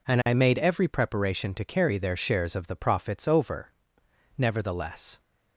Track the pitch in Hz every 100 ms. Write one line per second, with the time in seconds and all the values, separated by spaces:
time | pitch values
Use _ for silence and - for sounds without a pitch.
0 | - 123 120 123 131 123 165 180 180 -
1 | 117 104 98 92 101 92 104 190 170 101
2 | 95 90 - 104 85 95 87 92 - 98
3 | - 101 - 160 131 - - _ _ _
4 | _ _ _ - 120 110 98 87 80 -
5 | - - _ _ _